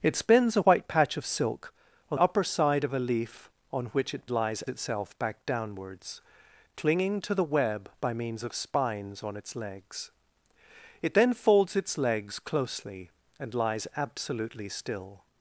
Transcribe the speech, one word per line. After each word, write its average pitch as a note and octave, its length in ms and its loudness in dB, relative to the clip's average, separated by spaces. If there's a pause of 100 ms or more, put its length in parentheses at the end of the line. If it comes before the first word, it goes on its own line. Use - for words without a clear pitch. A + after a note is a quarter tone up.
It D#3+ 120 2
spins A#3 420 4
a G3 60 4
white F3+ 260 6
patch D#3 300 2
of C#3 100 -6
silk - 460 -4 (380)
on C#3 100 -2
upper F3+ 280 2
side D3 400 2
of C3 100 -4
a C3+ 60 -2
leaf A#2+ 500 -4 (220)
on B2 140 -4
which C3 280 -2
it - 160 -10
lies A2 380 0
itself A2 500 -6
back A2 180 -2 (100)
downwards, G2+ 760 -6 (540)
clinging F#3 460 0
to - 120 -4
the F#3 100 2
web A#2+ 460 0 (100)
by B2 140 -2
means A#2 300 -6
of - 100 -8
spines G#2 680 -4
on G#2 120 -6
its - 200 -12
legs. G2 540 -10 (920)
It E3 120 -2
then A#3+ 200 6
folds G3+ 420 6
its - 220 -2
legs A2 400 0
closely G#2+ 720 -6 (300)
and A#2+ 140 -8
lies A2 420 -2
absolutely A2+ 720 -6
still. G2 540 -8 (180)